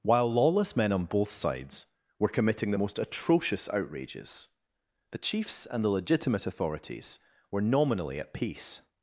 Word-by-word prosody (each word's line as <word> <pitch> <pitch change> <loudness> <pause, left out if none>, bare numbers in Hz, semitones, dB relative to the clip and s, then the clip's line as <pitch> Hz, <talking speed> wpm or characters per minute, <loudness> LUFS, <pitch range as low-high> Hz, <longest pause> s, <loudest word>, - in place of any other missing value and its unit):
While 120 +1 +4
lawless 165 - +3
men 110 -4 +2
on 95 -3 0
both 105 +4 -1
sides 70 -10 -1 0.3
were - - +1
committing 110 -1 0
the 100 - 0
most 100 +1 -2
atrocious 170 0 +3
outrages, 65 - -3 0.6
the - - -8
chiefs 215 0 +2
and 120 -2 -4
the 105 - +2
legitimate 95 -3 +1
authorities - - -2 0.3
were 100 - -2
nominally 120 -3 +1
at - - -10
peace. - - 0
110 Hz, 145 wpm, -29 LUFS, 100-120 Hz, 0.6 s, While